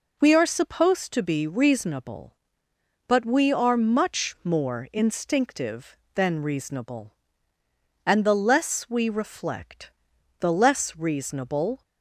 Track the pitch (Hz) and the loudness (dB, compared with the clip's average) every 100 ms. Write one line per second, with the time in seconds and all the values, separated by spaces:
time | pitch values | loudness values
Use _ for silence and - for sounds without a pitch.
0 | _ _ 294 320 339 - 339 - 339 370 | _ _ 6 6 4 0 -4 2 2 2
1 | - 254 175 156 156 190 285 269 180 135 | -2 -6 -2 -2 -2 2 2 2 -2 -6
2 | - 104 64 _ _ _ _ _ _ _ | -10 -14 -16 _ _ _ _ _ _ _
3 | - 247 226 269 277 277 247 240 226 240 | 0 0 2 2 2 2 2 2 2 2
4 | 359 - - - 175 165 131 120 131 214 | 0 -2 -8 -6 -2 0 0 -6 -6 -2
5 | 220 - - 285 254 - 120 113 - _ | -2 -2 -2 -2 -2 -4 -8 -8 -16 _
6 | _ - 190 160 147 143 - 135 117 120 | _ -2 0 0 -4 -6 -6 -10 -10 -14
7 | 104 _ _ _ _ _ _ _ _ _ | -14 _ _ _ _ _ _ _ _ _
8 | 170 208 208 208 202 285 - - - 233 | 2 2 4 2 4 2 2 -8 -4 -2
9 | 226 208 208 - 165 107 - - - _ | -2 -4 -8 -8 -8 -8 -12 -20 -20 _
10 | _ _ _ _ 175 170 247 269 - 160 | _ _ _ _ -2 4 2 2 -6 -4
11 | 165 147 - 139 123 147 180 262 _ _ | -4 -4 -6 -8 -4 -4 -4 -6 _ _